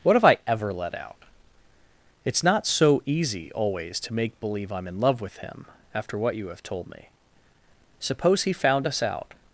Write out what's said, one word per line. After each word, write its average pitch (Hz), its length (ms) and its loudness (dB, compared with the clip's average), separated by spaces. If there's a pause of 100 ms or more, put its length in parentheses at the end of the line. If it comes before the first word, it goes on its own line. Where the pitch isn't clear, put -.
What 185 120 6
have 233 100 4
I 139 120 8 (100)
ever 107 260 0
let 87 220 -6
out? 55 220 -14 (1080)
It's - 200 -2
not 202 220 2
so 147 400 4
easy 135 480 -4
always 92 460 -2
to - 140 -8
make 113 260 -2
believe 104 320 -6
I'm 92 160 -6
in 90 120 -8
love 127 200 2
with 95 180 -10
him, - 280 -14 (280)
after 107 240 -6
what 107 180 -2
you 101 120 -8
have 87 140 -14
told 92 280 -8
me. - 200 -20 (920)
Suppose 175 440 2
he 190 80 0
found 135 340 2
us 139 160 -4
out? 101 320 -4 (200)